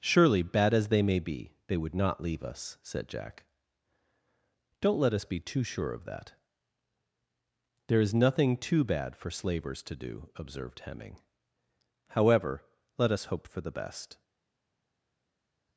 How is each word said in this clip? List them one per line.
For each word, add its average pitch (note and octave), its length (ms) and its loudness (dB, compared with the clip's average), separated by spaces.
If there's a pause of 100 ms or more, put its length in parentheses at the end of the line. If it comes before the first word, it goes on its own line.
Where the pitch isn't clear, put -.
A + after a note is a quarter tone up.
"Surely, C#3 380 6
bad G#2 320 2
as G#2+ 140 2
they G#2+ 160 4
may F#2+ 160 2
be, D2+ 340 -8 (140)
they F#2 100 -2
would D#2 180 -4
not F#2+ 240 0
leave E2 240 -4
us," - 380 -12
said - 260 -8
Jack. - 380 -12 (1400)
"Don't G3+ 180 2
let B2+ 140 2
us - 120 -2
be F2 140 -4
too C3 240 -4
sure D2+ 300 -4
of A#1 120 -12
that. - 280 -12 (1500)
There A2+ 140 4
is G#2 120 2
nothing B2+ 440 4
too D#3 260 0
bad D2 320 -2
for - 140 -10
slavers E2 540 -6
to - 120 -10
do," A#1+ 400 -12
observed C#2 440 -12
Hemming; C2 420 -14 (880)
"however, G#2+ 560 4 (320)
let A#2+ 140 2
us G2+ 140 -2
hope - 220 -6
for - 140 -8
the D#2+ 100 -8
best." - 460 -12 (1600)